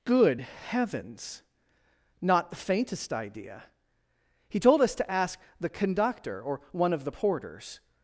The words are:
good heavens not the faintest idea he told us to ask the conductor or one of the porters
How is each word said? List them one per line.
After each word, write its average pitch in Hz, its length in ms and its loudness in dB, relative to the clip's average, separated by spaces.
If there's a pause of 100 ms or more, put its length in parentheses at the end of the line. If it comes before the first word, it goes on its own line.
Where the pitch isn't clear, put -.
good 202 360 6
heavens 131 1000 -6 (800)
not 180 280 4
the - 60 -12
faintest 196 560 -2
idea 107 520 -8 (840)
he 202 120 -2
told 277 220 8
us 240 140 2
to - 140 -6
ask 185 280 -2 (220)
the 170 100 -4
conductor 190 720 -2
or 135 180 -6 (120)
one 175 220 2
of 143 100 -4
the 139 80 -4
porters 131 720 -4 (240)